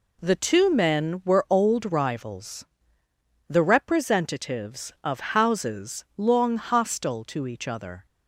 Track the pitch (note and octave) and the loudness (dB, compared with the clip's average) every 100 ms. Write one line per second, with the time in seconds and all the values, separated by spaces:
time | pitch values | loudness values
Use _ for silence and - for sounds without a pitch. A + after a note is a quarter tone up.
0 | _ _ F3 F#3 - E4+ G4 C#4 E3 D3+ | _ _ -2 0 4 4 6 4 4 2
1 | D#3+ F3+ F#3 F#3+ - F#3+ G#3 A#3 A3 D#3+ | 0 -4 2 2 4 2 4 2 0 0
2 | C3+ A#2 A2 F#2+ - - - _ _ _ | 0 -4 -10 -12 -14 -16 -18 _ _ _
3 | _ _ _ _ _ D#3+ D#3+ B3 - E4 | _ _ _ _ _ 2 4 2 2 -2
4 | - G3+ D#3+ C#3+ - B2 G#2 B2+ - _ | 2 0 0 -8 -6 -8 -8 -12 -16 _
5 | D#3 C3+ - A3 A3+ A3 A#2+ G#2+ G2+ - | -6 -6 -2 0 2 0 -4 -8 -10 -14
6 | - - G#3+ A#3+ A#3+ A#3 - A#3+ A3+ - | -14 -2 2 2 2 -2 0 -2 0 -4
7 | D#3 A2+ A2 D#3 C3 A#2+ - A#2 G2 F2+ | -6 -6 -8 -6 -6 -8 -8 -8 -8 -12
8 | _ _ | _ _